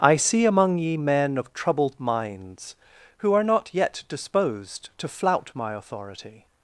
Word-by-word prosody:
I 145 Hz, +3 st, +9 dB
see 230 Hz, +10 st, +4 dB
among 190 Hz, -4 st, +4 dB
ye 165 Hz, -1 st, -2 dB
men 140 Hz, -2 st, +1 dB
of 125 Hz, -, -6 dB
troubled 145 Hz, -5 st, -1 dB
minds, 105 Hz, -7 st, -6 dB, 0.4 s
who 205 Hz, -2 st, +1 dB
are 205 Hz, +1 st, +5 dB
not 220 Hz, 0 st, +1 dB
yet 185 Hz, +1 st, -1 dB
disposed 135 Hz, -, -3 dB
to -, -, -6 dB
flout -, -, -1 dB
my 110 Hz, -2 st, -6 dB
authority. 105 Hz, +1 st, -13 dB
140 Hz, 155 wpm, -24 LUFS, -, 0.4 s, I